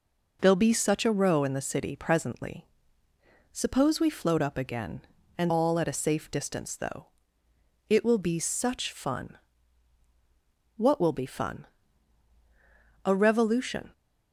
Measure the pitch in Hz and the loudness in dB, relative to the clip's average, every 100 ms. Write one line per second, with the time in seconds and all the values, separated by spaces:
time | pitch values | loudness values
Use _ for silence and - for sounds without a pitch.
0 | _ _ _ _ 190 190 226 226 - 202 | _ _ _ _ 4 6 4 2 0 0
1 | 226 202 190 156 139 135 - 139 - 143 | 0 2 4 2 0 -2 -4 -4 -6 -8
2 | - 165 123 - - - _ _ _ _ | 0 0 0 -8 -10 -12 _ _ _ _
3 | _ _ _ _ _ - 233 262 294 302 | _ _ _ _ _ -4 0 4 4 4
4 | 320 - 165 160 143 - 131 120 98 131 | 0 0 0 2 0 -4 -6 -6 -8 -10
5 | - _ _ - 175 165 165 170 151 143 | -14 _ _ -4 0 2 2 0 -2 -2
6 | - 156 - 143 - - - - - - | -2 -2 -2 -6 -6 -8 -10 -8 -8 -10
7 | - _ _ _ _ _ _ _ _ 214 | -16 _ _ _ _ _ _ _ _ 0
8 | 226 233 170 165 - - 156 254 - - | 2 0 0 -2 -4 -4 -4 -4 -10 -8
9 | 143 123 - - _ _ _ _ _ _ | -6 -6 -8 -18 _ _ _ _ _ _
10 | _ _ _ _ _ _ _ - 226 - | _ _ _ _ _ _ _ 0 2 4
11 | 165 135 131 - 92 - - _ _ _ | 0 0 -8 -6 -6 -6 -18 _ _ _
12 | _ _ _ _ _ _ _ _ _ _ | _ _ _ _ _ _ _ _ _ _
13 | - 190 214 220 220 240 - - - _ | 0 4 4 4 2 2 -2 -10 -12 _
14 | _ _ _ | _ _ _